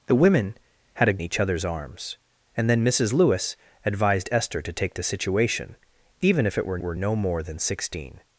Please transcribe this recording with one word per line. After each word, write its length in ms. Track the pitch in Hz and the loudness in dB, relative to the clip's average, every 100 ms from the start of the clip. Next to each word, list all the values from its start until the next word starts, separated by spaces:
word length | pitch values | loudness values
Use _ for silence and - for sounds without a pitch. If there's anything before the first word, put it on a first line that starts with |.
| - | 2
The 80 | |
women 420 | 123 185 175 98 - _ _ _ | 6 6 4 0 -8 _ _ _
had 140 | - 110 | 0 2
a 120 | 95 | 2
each 180 | 85 - | -4 -2
other's 260 | 98 85 | 0 0
arms, 520 | 90 82 67 - - - _ _ _ - | -2 -4 -8 -14 -14 -14 _ _ _ -2
and 120 | 113 | 2
then 140 | 117 | 4
Missus 300 | 117 123 113 | 2 2 0
Lewis 420 | 135 170 92 - - _ _ | 4 4 4 -2 -10 _ _
advised 440 | 107 101 104 98 - | -4 0 2 2 0
Esther 300 | 120 - 80 | -2 -2 -6
to 120 | 78 | -6
take 220 | 82 95 | -4 -4
the 80 | - | -2
situation, 760 | - - - 98 117 - - - _ _ _ _ | -6 -4 -2 2 2 -2 -8 -16 _ _ _ _
even 240 | 185 175 104 | 2 2 2
if 100 | 110 | 0
it 80 | |
were 140 | - 90 | -2 -4
were 160 | 87 | -4
no 200 | 85 101 | -4 -2
more 280 | 110 98 85 | -2 -2 -2
than 160 | 80 76 | -6 -6
sixteen. 640 | - 98 - 82 67 - _ | -6 -6 -6 -8 -12 -18 _